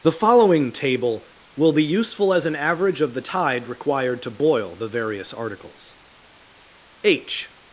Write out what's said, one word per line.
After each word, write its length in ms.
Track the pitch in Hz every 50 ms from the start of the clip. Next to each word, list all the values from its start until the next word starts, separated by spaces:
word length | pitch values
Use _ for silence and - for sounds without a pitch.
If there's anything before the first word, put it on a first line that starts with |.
| -
The 80 | 165
following 600 | 156 - 214 220 247 240 226 196 175 156 139 120
Table 560 | - - - 135 127 120 123 120 110 104 - - - - - - -
will 180 | - 156 160 151
be 100 | 156 156
useful 500 | 147 170 214 226 - - - 202 190 185
as 140 | 175 151
an 80 | 165 151
average 460 | 143 143 160 170 165 190 196 180 -
of 120 | 156 131 117
the 80 | 131
tide 480 | 127 - - 185 175 143 127 123 117
required 560 | 120 123 - - 143 143 135 131 123 123 120
to 80 | - 123
boil 460 | 110 107 143 160 147 117 101 87 85
the 100 | 90 113
various 460 | 110 107 120 113 110 107 98 95 -
articles: 640 | - 113 117 110 101 - - 90 - - - - - - - - - - - - - - - - - - - - - - - - - _
H. 480 | - 208 165 - - - - - - - - - - -